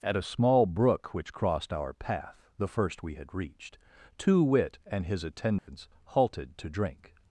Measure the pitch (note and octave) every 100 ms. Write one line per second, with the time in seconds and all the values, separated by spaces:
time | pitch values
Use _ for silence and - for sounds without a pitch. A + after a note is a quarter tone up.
0 | G2+ G2+ - - B2 C3 G#2 E2+ B2 G2+
1 | - F2 - - G2+ D#2 - D#2 C#2 -
2 | - F2+ - - _ - G2 - F#2+ -
3 | E2+ D2 C#2+ F#2 D#2+ _ - - - -
4 | - - - F#3+ C#3+ C3+ - - - G2+
5 | E2+ G2 D#2+ - A2+ G2+ - C#2 - -
6 | - - B2 - C2 - E2 E2+ G2 -
7 | - _ _